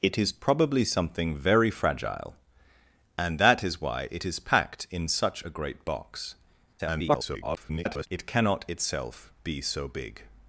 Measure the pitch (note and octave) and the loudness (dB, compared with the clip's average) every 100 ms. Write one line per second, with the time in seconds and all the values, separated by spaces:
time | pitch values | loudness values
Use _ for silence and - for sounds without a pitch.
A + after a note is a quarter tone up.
0 | G2 A2 G2+ - - D3 D#3 C3+ A2 - | 2 2 0 0 0 4 4 4 2 2
1 | E2+ - E2 D2 C#2+ A2 A2+ - E2+ C2+ | 0 0 -2 0 4 6 4 2 0 0
2 | A1 G1+ - - _ _ _ _ _ _ | -6 -8 -12 -16 _ _ _ _ _ _
3 | _ - E2+ D#2+ G#2+ A#2+ F#2 D2+ C#2+ B1 | _ -4 -2 6 6 6 2 -2 -4 -4
4 | C2+ E2+ F#2 E2 - - - - - F2 | -6 -6 -6 -6 2 2 2 -10 -8 -4
5 | E2 - G#2 - F2 D#2 C#2+ - - C2+ | -2 0 0 -2 -10 -6 -6 -4 -4 -6
6 | - - - - _ _ _ _ D#2+ D#2+ | -8 -14 -14 -14 _ _ _ _ -2 0
7 | E2+ D3 - A1+ G1+ D2 - D#2+ E2 E2 | 2 0 0 -6 -6 -8 -4 -6 -4 -8
8 | - F2+ - A#2+ A2 F#2+ - E2+ - D2+ | -6 -6 0 2 2 2 -4 -6 -2 -2
9 | A#1+ - - _ - C#2+ - D2+ C#2 C2+ | -4 -10 -20 _ -6 -4 -4 -4 -6 -6
10 | A1+ G#1+ - - | -10 -12 -20 -20